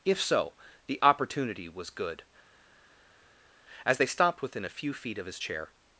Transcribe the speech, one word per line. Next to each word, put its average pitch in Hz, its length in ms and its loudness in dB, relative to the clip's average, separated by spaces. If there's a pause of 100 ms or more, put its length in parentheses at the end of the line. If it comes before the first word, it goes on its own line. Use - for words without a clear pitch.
If 190 160 2
so, 92 340 2 (340)
the 139 160 -2
opportunity 123 640 2
was 85 220 -10
good, 85 320 -6 (1600)
as 127 140 4
they 131 100 4
stopped - 360 2
within 120 220 -6
a 90 60 -6
few 143 240 -6
feet 110 240 -8
of 92 100 -8
his 90 120 -10
chair. 78 340 -6 (300)